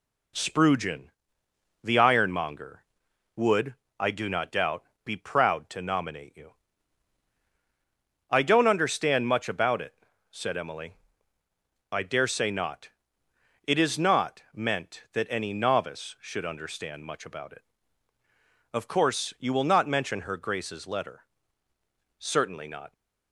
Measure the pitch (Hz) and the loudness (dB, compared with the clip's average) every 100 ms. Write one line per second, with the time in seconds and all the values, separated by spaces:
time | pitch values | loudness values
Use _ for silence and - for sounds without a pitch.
0 | _ _ _ - - 151 156 131 101 76 | _ _ _ -6 -2 4 6 6 0 -6
1 | 65 _ _ _ _ _ _ _ 107 117 | -14 _ _ _ _ _ _ _ 2 6
2 | 120 123 98 90 78 71 67 76 _ _ | 8 6 2 0 -4 -8 -16 -18 _ _
3 | _ _ _ - 117 104 131 127 _ _ | _ _ _ -2 4 4 2 -10 _ _
4 | 101 104 104 90 80 98 85 85 _ _ | -2 -2 -2 -2 -2 0 0 -2 _ _
5 | - 104 - 139 120 82 76 95 92 92 | -10 -10 -2 4 4 2 -6 -10 -4 -4
6 | 82 76 71 - 76 _ _ _ _ _ | -4 -12 -18 -20 -20 _ _ _ _ _
7 | _ _ _ _ _ _ _ _ _ _ | _ _ _ _ _ _ _ _ _ _
8 | _ _ _ 131 139 226 233 196 151 - | _ _ _ 2 6 6 6 4 0 0
9 | 151 135 120 123 - 95 117 113 73 _ | 2 2 2 0 0 0 0 0 -4 _
10 | _ _ _ - 98 85 82 80 82 - | _ _ _ -8 -6 -4 -6 -10 -12 -16
11 | _ _ _ _ _ _ _ _ _ 101 | _ _ _ _ _ _ _ _ _ -6
12 | 95 127 131 - 110 98 85 71 - _ | 0 0 0 0 -2 0 -4 -6 -20 _
13 | _ _ _ _ _ _ - 147 160 143 | _ _ _ _ _ _ -2 0 0 0
14 | 180 165 85 - _ 101 113 98 85 - | 2 2 0 -8 _ -6 -2 -2 -6 -20
15 | - 113 113 117 107 101 120 127 85 69 | -8 -6 -4 -4 -4 -2 2 2 0 -12
16 | - - - 107 85 80 78 - 85 73 | -14 -16 -10 -8 -6 -8 -12 -10 -12 -12
17 | 78 78 - 78 67 - _ _ _ _ | -12 -12 -12 -14 -14 -18 _ _ _ _
18 | _ _ _ _ _ _ _ 117 - 185 | _ _ _ _ _ _ _ -8 -2 2
19 | 143 - - - 127 131 143 190 147 139 | 2 0 -8 -6 -2 0 4 2 4 -2
20 | 131 101 92 92 - 95 - 82 95 98 | -2 -8 -6 -8 -4 -6 -6 -12 -8 -6
21 | 85 67 _ _ _ _ _ _ _ _ | -8 -16 _ _ _ _ _ _ _ _
22 | _ _ - 151 107 82 76 73 73 _ | _ _ -2 0 0 -6 -12 -14 -16 _
23 | _ _ _ | _ _ _